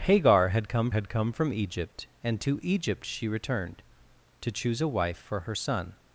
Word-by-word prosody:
Hagar 180 - +7
had 105 +2 0
come 115 +2 +1
had 110 -4 -1
come 110 +1 0
from 145 +4 0
Egypt, 90 -6 -5 0.2
and 115 -3 -1
to 140 +4 0
Egypt 180 -2 0
she 115 - -3
returned, 105 -5 -3 0.6
to 120 - -3
choose 115 +1 -1
a 160 - +2
wife 85 - -1
for 105 - -5
her 110 +5 -6
son. - - -2
110 Hz, 185 wpm, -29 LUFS, 100-125 Hz, 0.6 s, Hagar